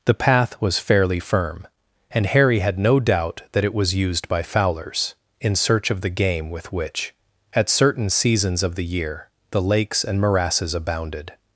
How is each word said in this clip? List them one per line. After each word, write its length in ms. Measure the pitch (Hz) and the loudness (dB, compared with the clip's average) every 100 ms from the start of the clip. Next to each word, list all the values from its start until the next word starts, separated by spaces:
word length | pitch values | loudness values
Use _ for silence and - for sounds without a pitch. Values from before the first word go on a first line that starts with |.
The 80 | - | 2
path 440 | 110 - 127 120 - | 2 4 4 2 -2
was 200 | 104 - | -2 -2
fairly 400 | - 104 92 90 | 2 4 4 0
firm, 480 | - 98 82 82 - _ _ _ _ | 0 0 0 -8 -18 _ _ _ _
and 160 | 113 | -2
Harry 340 | 98 139 135 113 | 2 4 4 2
had 200 | 98 92 | 0 0
no 200 | 104 135 | 2 4
doubt 440 | 113 90 82 - - | 2 0 -2 -8 -4
that 120 | 104 | -2
it 100 | 101 | 0
was 200 | 104 92 | 0 0
used 340 | 95 95 87 - | 0 0 -2 -2
by 140 | 87 | -4
fowlers, 720 | 85 - 95 80 - - - - _ _ | 0 0 0 -2 -8 -6 -8 -10 _ _
in 160 | 117 | -2
search 360 | 98 - 113 - | 0 2 0 0
of 100 | 95 | -4
the 80 | 98 | -4
game 400 | 90 98 85 80 | -2 -2 -2 -6
with 240 | 85 - | -10 -6
which, 400 | 92 78 - - _ _ _ _ | -6 -6 -8 -12 _ _ _ _
at 160 | 120 110 | -2 0
certain 400 | - 139 139 104 | 2 2 2 -2
seasons 540 | - 120 110 98 87 | 0 2 2 0 0
of 100 | 92 | -2
the 120 | 87 | -4
year, 440 | 85 87 78 78 - _ _ | -4 -4 -4 -8 -16 _ _
the 100 | 104 | -2
lakes 420 | 92 107 107 - | 2 0 0 -4
and 160 | - 98 | -2 0
morasses 540 | 104 95 87 - 85 | 2 2 0 -2 -2
abounded. 600 | 85 82 82 80 76 78 - _ | -4 -4 -4 -6 -8 -12 -20 _